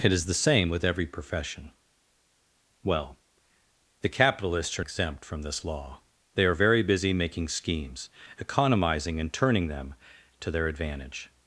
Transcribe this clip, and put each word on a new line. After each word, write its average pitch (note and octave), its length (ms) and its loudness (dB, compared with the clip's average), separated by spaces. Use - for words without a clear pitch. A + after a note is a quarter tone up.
It G2+ 80 6
is F2 140 2
the F#2 80 -2
same G#2 360 4
with E2+ 140 -2
every F2+ 220 2
profession. D#2 680 -8
Well, D2+ 340 -2
the G2+ 80 0
capitalists F#2+ 720 2
are F#2 40 -4
exempt E2 440 -4
from D#2 200 -8
this D2+ 200 -6
law. C#2+ 360 -8
They G2 120 4
are F2+ 100 4
very A2 260 6
busy F#2+ 320 2
making F2 360 -2
schemes, D2 600 -6
economizing, E2 800 0
and E2 120 -2
turning A2 360 2
them C#2 260 -8
to - 100 -6
their D#2+ 180 0
advantage. D2 600 -8